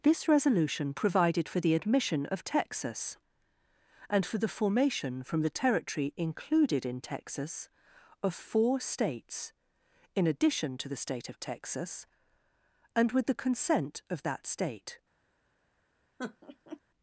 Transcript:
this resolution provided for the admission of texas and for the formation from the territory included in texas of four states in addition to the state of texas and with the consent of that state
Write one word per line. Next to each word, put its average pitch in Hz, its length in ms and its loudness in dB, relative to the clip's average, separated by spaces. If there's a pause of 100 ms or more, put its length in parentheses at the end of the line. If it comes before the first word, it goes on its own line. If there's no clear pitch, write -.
this - 240 4
resolution 175 680 4
provided 175 520 2
for - 120 -2
the 160 160 4
admission 175 520 0
of - 160 -4
texas - 720 -4 (920)
and 196 160 2
for 220 140 -4
the 214 80 0
formation 202 760 0
from 156 220 -2
the 156 80 2
territory 180 640 -2
included 170 720 0
in 123 160 -4
texas - 680 -8 (560)
of 185 100 0
four 240 460 0
states - 720 -6 (640)
in 180 100 4
addition 151 520 2
to - 100 -10
the 135 80 -4
state 123 320 -6
of 120 120 -14
texas - 680 -8 (880)
and 233 160 4
with 254 140 2
the 262 80 2
consent 233 760 0
of 170 120 -6
that - 240 -4
state - 540 -8 (2000)